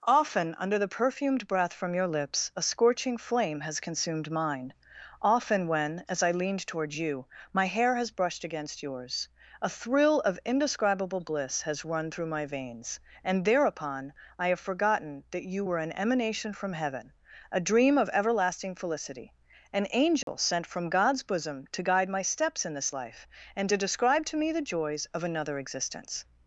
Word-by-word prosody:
Often, 175 - +4
under 200 +5 0
the 205 - +2
perfumed 260 +2 0
breath 185 -3 +1
from 180 -2 -4
your 185 +1 +2
lips, 150 -5 0
a 185 - -3
scorching 240 +4 +3
flame 215 -11 0
has 155 +1 -3
consumed 160 -1 -3
mine; 145 -5 -2 0.5
often 210 -4 +3
when, 155 +1 -1
as 185 0 +1
I 175 - +5
leaned 185 +2 -2
toward 155 -3 -4
you, 145 -5 -3 0.3
my 190 -1 +4
hair 240 +6 +3
has 240 -1 -1
brushed 180 -5 -2
against 160 -3 -7
yours, 130 -2 -5 0.3
a - - 0
thrill 290 +4 +4
of 195 -4 +1
indescribable 205 -8 +1
bliss 150 -6 -2
has 150 0 -4
run 160 0 -2
through 165 +1 -5
my 155 -2 -3
veins, 125 -4 -7 0.2
and 185 -1 +1
thereupon 145 - +2 0.3
I 180 - +1
have 180 -1 +2
forgotten 190 -8 0
that 180 -1 -6
you 195 +2 -3
were 175 -3 -1
an 160 0 -4
emanation 220 +1 0
from 200 -1 -6
Heaven, 145 -6 -5 0.4
a 190 - +2
dream 235 +10 +6
of 230 -7 +4
everlasting 195 -3 +2
felicity, 165 -6 -7 0.4
an 200 0 +1
angel 275 +2 +3
sent 170 -2 +2
from 175 -1 -5
God's 255 +10 +4
bosom 155 -8 -4
to 185 - -3
guide 185 +1 +4
my 195 0 -2
steps 315 - +1
in 170 - -5
this 140 0 -1
life 120 -4 -9 0.3
and 195 0 -1
to 205 - +5
describe 245 - +3
to 315 - -3
me 310 +1 +1
the 330 0 -1
joys 155 - -2
of 170 +1 -6
another 155 -4 -3
existence. 135 -1 -5
180 Hz, 175 wpm, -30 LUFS, 155-215 Hz, 0.5 s, dream